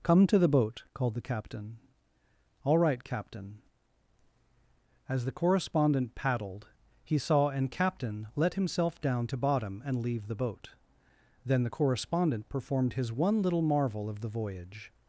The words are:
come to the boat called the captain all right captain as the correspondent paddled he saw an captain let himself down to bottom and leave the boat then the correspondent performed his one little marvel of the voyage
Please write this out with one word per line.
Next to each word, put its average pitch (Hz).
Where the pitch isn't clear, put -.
come 180
to 202
the 175
boat 127
called 123
the 117
captain 110
all 147
right 151
captain 104
as 131
the 127
correspondent 151
paddled 107
he 156
saw 143
an 135
captain 110
let 165
himself 175
down 123
to 135
bottom 117
and 127
leave 117
the 110
boat 110
then 127
the 120
correspondent 135
performed 131
his 120
one 196
little 175
marvel 135
of 104
the 113
voyage 104